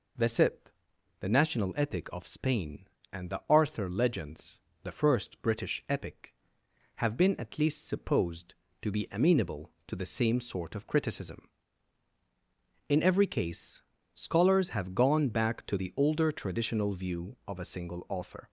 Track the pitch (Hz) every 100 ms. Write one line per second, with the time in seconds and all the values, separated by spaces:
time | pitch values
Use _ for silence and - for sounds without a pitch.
0 | _ - 117 - 143 - - _ _ _
1 | _ _ 101 123 156 120 95 147 147 90
2 | - 90 - - 131 120 78 71 - _
3 | - 98 90 92 - 151 151 - 95 92
4 | 123 104 76 80 - - _ _ - -
5 | 151 120 - - 117 113 92 - - 143
6 | - - - _ _ _ _ _ _ -
7 | 117 120 185 - 117 - 151 - - -
8 | - 139 87 82 - - _ _ 107 104
9 | - 101 156 156 87 76 - _ - 90
10 | 90 - 117 123 - 92 82 101 - 147
11 | 131 - 82 78 _ _ _ _ _ _
12 | _ _ _ _ _ _ _ _ _ 147
13 | 185 185 196 - 87 87 - - _ _
14 | _ - - 165 185 190 185 110 92 95
15 | 131 156 139 110 113 117 - 95 92 -
16 | 147 156 160 147 95 90 117 110 104 92
17 | 92 87 90 127 - 90 87 92 87 87
18 | - 95 90 - -